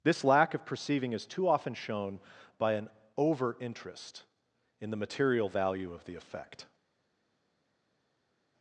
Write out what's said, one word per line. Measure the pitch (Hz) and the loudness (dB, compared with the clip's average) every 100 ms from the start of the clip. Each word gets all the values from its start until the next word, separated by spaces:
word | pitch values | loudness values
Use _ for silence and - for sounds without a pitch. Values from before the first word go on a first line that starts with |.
This | 151 170 | 4 4
lack | 139 139 160 | 6 8 6
of | 151 | 2
perceiving | - 131 - 143 123 | -6 -8 -2 0 0
is | 110 | -4
too | - - 185 | -4 -2 2
often | 147 - | 2 0
shown | 117 - 107 98 98 - - - _ | -8 -4 -4 -4 -8 -16 -20 -20 _
by | 110 | 0
an | 107 110 - _ - | 0 -4 -18 _ 0
over | 151 147 123 113 | 0 2 -2 -2
interest | 123 113 92 - - - - _ _ _ _ _ | -8 -8 -14 -14 -18 -18 -20 _ _ _ _ _
in | 107 | -8
the | 107 | -6
material | 104 - 139 120 101 | -6 0 2 4 2
value | 98 95 95 92 | 2 0 0 -6
of | 85 - | -10 -12
the | 85 | -14
effect. | - 85 73 - - _ _ _ _ _ _ _ _ _ _ _ _ _ _ _ _ _ _ _ | -12 -14 -14 -18 -20 _ _ _ _ _ _ _ _ _ _ _ _ _ _ _ _ _ _ _